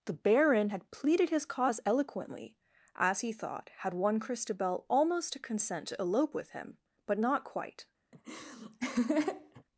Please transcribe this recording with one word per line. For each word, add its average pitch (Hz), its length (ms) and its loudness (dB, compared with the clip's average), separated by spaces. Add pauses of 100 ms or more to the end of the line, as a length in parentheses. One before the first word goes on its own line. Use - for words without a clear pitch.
The 190 80 -4
Baron 220 560 4
had 202 240 -6
pleaded 330 360 4
his 311 160 0
cause 247 400 -2
eloquently, - 720 -2 (400)
as 185 240 2
he 226 140 -4
thought, - 440 -8
had 185 140 -4
won 202 260 2
Christabel 196 680 -4
almost 330 460 2
to 269 60 -12
consent - 500 -6
to - 140 -6
elope 214 340 0
with 151 160 -6
him, - 260 -12 (300)
but 202 100 0
not 240 260 2
quite. - 440 -10 (1900)